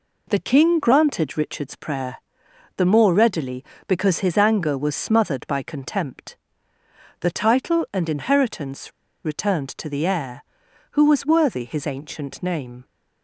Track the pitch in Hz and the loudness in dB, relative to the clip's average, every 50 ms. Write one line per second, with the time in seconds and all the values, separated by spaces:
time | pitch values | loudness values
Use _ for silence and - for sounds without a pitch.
0 | _ _ _ _ _ _ - 190 _ - 240 285 320 339 349 320 - 240 262 294 | _ _ _ _ _ _ -4 -2 _ 4 4 6 6 6 4 2 4 4 4 4
1 | 320 294 - - 160 139 - 156 151 _ - - 143 - - _ - - 147 135 | 4 2 0 -2 -4 -4 -2 -4 -4 _ -4 -10 -10 -10 -10 _ -8 -6 -6 -4
2 | 131 127 123 - _ _ _ _ _ _ _ _ _ _ _ - 180 180 202 226 | -4 -6 -8 -12 _ _ _ _ _ _ _ _ _ _ _ 0 2 4 6 6
3 | 226 196 170 190 226 226 - 170 135 127 127 127 _ - - - - - 190 175 | 6 6 6 4 4 4 2 -2 -4 -4 -8 -8 _ -16 -20 -20 -4 -4 -2 2
4 | - 202 170 - 196 185 170 208 202 220 220 208 165 156 139 135 143 147 143 - | 2 0 0 2 -2 0 2 4 4 4 2 2 0 0 -2 0 -2 -2 -4 -4
5 | - - 220 226 208 - 151 127 - - 147 139 143 - - 143 131 - - 202 | -2 0 2 2 2 0 -4 -6 -4 -4 -4 -4 -4 -6 -10 -10 -10 -6 -4 -4
6 | 165 135 - - _ - - _ _ _ _ _ _ _ _ _ _ _ _ _ | -4 -4 -8 -14 _ -20 -20 _ _ _ _ _ _ _ _ _ _ _ _ _
7 | - - _ _ - 175 - - 202 220 233 262 - - 330 339 320 _ - 190 | -20 -20 _ _ -4 -4 -2 0 2 2 2 2 2 0 0 0 0 _ -4 -4
8 | 170 151 156 143 - - 277 285 269 220 - - 147 135 135 - - - _ _ | -2 -2 -4 -4 0 0 2 2 2 0 -4 -8 -8 -8 -8 -10 -14 -20 _ _
9 | _ _ _ _ _ 160 147 - - 208 190 156 135 131 - - - 147 143 139 | _ _ _ _ _ -6 -6 -2 -2 0 0 0 -2 -6 -10 -10 -8 -6 -4 -2
10 | 151 185 196 165 139 127 123 123 _ _ _ _ _ _ _ _ _ _ _ 285 | -2 -2 -2 -2 -4 -8 -12 -16 _ _ _ _ _ _ _ _ _ _ _ 2
11 | 302 294 302 - - 269 320 330 320 247 - 131 120 117 - 151 - 151 135 139 | 4 4 4 2 2 2 2 4 2 2 0 -4 -6 -4 -6 -4 -4 -4 -6 -6
12 | 147 - - - 143 139 - - - 180 180 156 131 123 123 123 127 _ _ _ | -10 -10 -8 -8 -8 -8 -8 -6 -4 -4 -4 -4 -6 -8 -12 -16 -18 _ _ _
13 | _ _ _ _ | _ _ _ _